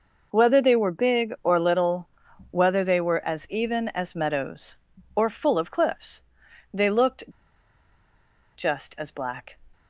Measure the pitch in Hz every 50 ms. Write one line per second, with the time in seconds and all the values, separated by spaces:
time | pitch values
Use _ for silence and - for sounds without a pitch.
0 | _ _ _ _ _ _ - 214 233 240 254 277 254 262 240 233 214 185 170 -
1 | 247 254 247 233 233 214 220 _ - 175 175 170 170 175 175 185 175 175 175 180
2 | 175 _ _ _ _ _ - - - - - 175 180 185 185 196 185 185 180 180
3 | 170 170 165 165 - - 160 151 - - - 220 226 220 233 233 226 220 - 180
4 | 180 - - 170 156 151 151 139 135 - - - - - - _ _ _ _ -
5 | - _ - 208 226 220 - - - 302 233 160 170 - - - 330 - - -
6 | - - - - _ _ _ _ _ _ - - _ _ - 190 202 202 208 226
7 | 254 262 - - - - - _ _ _ _ _ _ _ _ _ _ _ _ _
8 | _ _ _ _ _ _ _ _ _ _ _ - - 165 147 147 - - - -
9 | 151 - _ - 131 123 123 127 _ - - _ - - - _ _